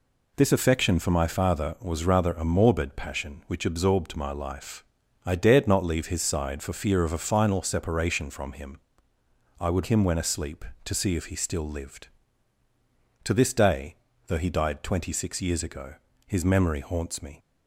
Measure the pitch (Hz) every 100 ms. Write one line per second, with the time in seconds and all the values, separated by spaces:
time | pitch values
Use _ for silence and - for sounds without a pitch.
0 | _ _ _ - 139 120 - 127 - 85
1 | - 85 82 - 92 80 76 82 92 80
2 | 85 92 87 80 82 87 117 85 69 -
3 | 76 - - 76 - 87 85 82 95 95
4 | 78 - 71 71 69 69 - - _ _
5 | _ _ - 90 110 139 107 98 87 82
6 | - 85 - 80 69 71 - - 104 95
7 | 82 82 - 107 107 95 - 92 - 82
8 | 85 - 73 - 69 69 71 71 _ _
9 | _ _ _ _ _ _ 87 90 90 110
10 | 95 82 - - 76 80 - - - 98
11 | 101 82 - 90 - 87 76 73 67 -
12 | - _ _ _ _ _ _ _ _ _
13 | _ _ - 107 131 - 101 71 71 -
14 | _ _ - 82 90 82 78 73 - 92
15 | - 78 92 - 92 82 80 69 67 -
16 | _ _ _ 98 87 95 87 73 - 87
17 | 82 - 73 73 _ _